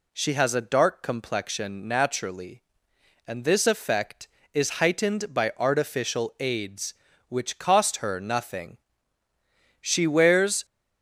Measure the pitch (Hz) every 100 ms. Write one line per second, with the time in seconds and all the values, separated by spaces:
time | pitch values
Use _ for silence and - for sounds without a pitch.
0 | _ - - 139 131 123 117 131 175 -
1 | - 120 - 104 - - 101 98 107 120
2 | 139 - 98 92 92 123 _ _ _ _
3 | _ _ - 117 127 202 226 214 - 107
4 | 104 - - _ _ 147 139 - 165 180
5 | 208 208 208 127 110 - 123 143 143 135
6 | 117 123 117 _ 131 117 98 98 - -
7 | _ _ _ 123 123 - - 196 208 -
8 | 110 92 101 120 - 95 87 - _ _
9 | _ _ _ _ _ _ _ _ - -
10 | 160 151 165 180 202 202 - _ _ _